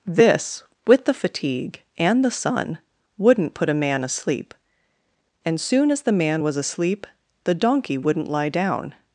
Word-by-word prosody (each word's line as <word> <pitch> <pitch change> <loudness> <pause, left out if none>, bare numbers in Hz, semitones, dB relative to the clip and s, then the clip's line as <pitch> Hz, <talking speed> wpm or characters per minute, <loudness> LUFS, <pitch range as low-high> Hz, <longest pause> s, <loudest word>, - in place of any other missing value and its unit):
This, 205 +5 +3 0.2
with 255 +2 +7
the 285 - +3
fatigue, 145 - -5
and 220 +11 +3
the 250 - +2
sun, 220 -8 -3 0.4
wouldn't 210 - +4
put 170 - -2
a - - +2
man 140 -3 0
asleep; 130 - -4 0.9
and 165 -1 -1
soon 275 - +3
as 285 0 0
the 245 - 0
man 160 -5 +1
was 150 -1 -1
asleep, 175 +8 -2 0.4
the 180 - +2
donkey 230 - 0
wouldn't 155 +2 -1
lie 150 0 -1
down. 180 +5 -2
170 Hz, 160 wpm, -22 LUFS, 150-235 Hz, 0.9 s, with